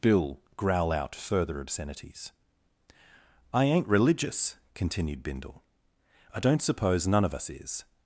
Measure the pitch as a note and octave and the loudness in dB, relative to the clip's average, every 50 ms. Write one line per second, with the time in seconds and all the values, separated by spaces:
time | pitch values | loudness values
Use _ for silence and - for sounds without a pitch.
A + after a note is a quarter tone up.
0 | - A2+ G#2+ F#2+ D#2 C#2 C2+ - _ _ _ - G2+ G2 F#2 F2 E2+ E2 D#2+ D2+ | 6 6 6 6 4 0 -6 -12 _ _ _ -4 -2 0 2 2 2 2 0 -2
1 | C#2 - - - - - G#2+ F#2+ E2+ - D2+ C#2+ C#2 - - - D#2+ D2 C#2+ - | -2 -6 -10 -14 -6 0 0 0 0 0 -4 -8 -8 -8 -8 -8 -8 -10 -10 -12
2 | - C#2+ - - - - _ _ _ _ _ _ _ _ _ _ _ _ _ _ | -16 -18 -18 -18 -18 -18 _ _ _ _ _ _ _ _ _ _ _ _ _ _
3 | _ _ - _ _ _ _ _ _ _ - B2 C3+ C#3 D#3 F3+ F3+ - G#2 G2+ | _ _ -20 _ _ _ _ _ _ _ 0 2 2 4 4 2 4 4 4 6
4 | A2+ D3 E3+ - - D2 - - - - - _ _ _ _ - F#2+ F2 - - | 6 4 4 2 -2 -6 -6 -8 -8 -8 -10 _ _ _ _ -4 -4 -2 -2 -2
5 | E2 D2+ D2 C2 B1+ C#2+ C2+ C2 - - - - _ _ _ _ _ _ _ _ | -4 -4 -6 -6 -8 -8 -8 -8 -10 -12 -16 -20 _ _ _ _ _ _ _ _
6 | _ _ _ _ _ _ - A2 G2+ B2+ D3+ D3 - - - - - F#2+ F2+ F2+ | _ _ _ _ _ _ -8 0 2 2 2 2 0 -2 -2 0 2 2 2 2
7 | E2 F#2 G2+ G#2 G2+ F2 - - - - C#2 - - - - - - _ _ _ | 2 2 4 4 4 2 -2 -6 -10 -12 -14 -12 -12 -12 -12 -12 -14 _ _ _
8 | _ | _